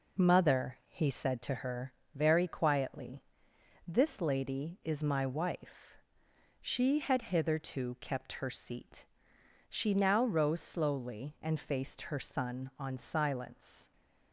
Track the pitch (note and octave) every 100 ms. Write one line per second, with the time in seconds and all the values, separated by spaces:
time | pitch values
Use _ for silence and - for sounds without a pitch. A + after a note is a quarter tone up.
0 | _ - F3+ F3+ E3 C3 B2+ - _ -
1 | D3 - C3+ B2+ - B2+ B2+ B2 C3 _
2 | _ C3 D3+ E3 F3+ - D#3 C#3+ C3 -
3 | - C#3 _ _ _ _ _ - - E3+
4 | D#4 - D#3+ C3+ C3+ C3+ D#3 F3 - D3
5 | D3 C#3 C3+ C3+ F3 - - - - -
6 | _ _ _ _ _ _ - - B3+ D4
7 | - B3+ A3+ E3+ D#3 D#3 - - B2 B2
8 | - C3+ - - C3 - - B2 - -
9 | - _ _ _ _ _ _ - G#3+ G3
10 | F#3+ G#3 B3 D#3+ D3+ E3+ - - D3+ C#3
11 | B2 G#2+ C#3+ - D#3 D#3 - C3+ C3+ -
12 | - C#3+ - - B2 B2 C3 - C3+ C3
13 | - D#3+ D3 C3 B2 - - - - _
14 | _ _ _